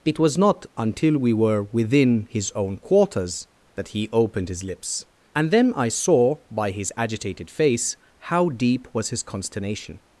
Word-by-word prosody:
It 155 0 -1
was 160 +1 +3
not 200 0 +3
until 115 +8 +1
we 125 -4 +2
were 110 -1 +2
within 115 +1 +3
his 105 -3 -3
own 100 -2 -4
quarters 100 - +1 0.3
that - - -8
he 110 +1 -4
opened 110 -5 0
his 90 0 -7
lips, 95 -1 -6 0.3
and 155 +2 +1
then 240 +3 +5
I 120 -2 0
saw 120 +5 +4
by 110 -2 -2
his 100 -2 -5
agitated 105 -7 -5
face 120 - +1 0.2
how 175 +1 +1
deep 125 -1 -1
was 110 -3 -2
his 120 - -3
consternation. 100 +1 -8
115 Hz, 165 wpm, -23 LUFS, 105-150 Hz, 0.3 s, then